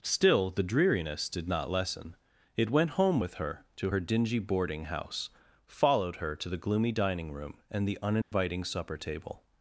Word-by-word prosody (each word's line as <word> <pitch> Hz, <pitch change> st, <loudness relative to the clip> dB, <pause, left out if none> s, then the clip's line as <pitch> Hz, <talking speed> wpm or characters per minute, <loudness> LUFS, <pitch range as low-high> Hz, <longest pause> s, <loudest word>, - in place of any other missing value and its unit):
Still 95 Hz, -, +5 dB
the 95 Hz, +1 st, -1 dB
dreariness 90 Hz, -, +2 dB
did 85 Hz, -1 st, -5 dB
not 85 Hz, -3 st, -1 dB
lessen. 95 Hz, -2 st, -2 dB, 0.4 s
It 115 Hz, 0 st, +1 dB
went 155 Hz, +2 st, +3 dB
home 190 Hz, -6 st, +5 dB
with 90 Hz, -6 st, -1 dB
her -, -, -6 dB
to 95 Hz, -, -2 dB
her 100 Hz, +1 st, +1 dB
dingy 115 Hz, +5 st, +1 dB
boarding 90 Hz, -6 st, -2 dB
house, 75 Hz, -, -5 dB, 0.4 s
followed 90 Hz, 0 st, +3 dB
her 75 Hz, 0 st, -4 dB
to 90 Hz, -, -6 dB
the 90 Hz, -3 st, -4 dB
gloomy 110 Hz, +4 st, +1 dB
dining 95 Hz, -8 st, -1 dB
room 70 Hz, 0 st, -11 dB
and 100 Hz, -1 st, -1 dB
the 100 Hz, -, -2 dB
uninviting 100 Hz, -4 st, 0 dB
supper 90 Hz, -, -4 dB
table. -, -, -8 dB
95 Hz, 175 wpm, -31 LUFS, 90-110 Hz, 0.4 s, Still